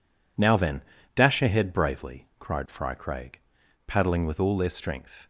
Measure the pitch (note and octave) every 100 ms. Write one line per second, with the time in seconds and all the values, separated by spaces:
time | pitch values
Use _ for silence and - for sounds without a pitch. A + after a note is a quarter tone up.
0 | _ _ _ - G#2 G#2+ F2 C2+ - -
1 | _ - C3+ - B2+ G#2+ F#2+ F2+ D2+ C2
2 | C2 C2 _ _ - D2+ C2+ - C2+ B1+
3 | - C2+ B1+ - _ _ _ _ - G#2
4 | F2+ F2 E2 D2+ G2 G2+ F2+ - - C2+
5 | - -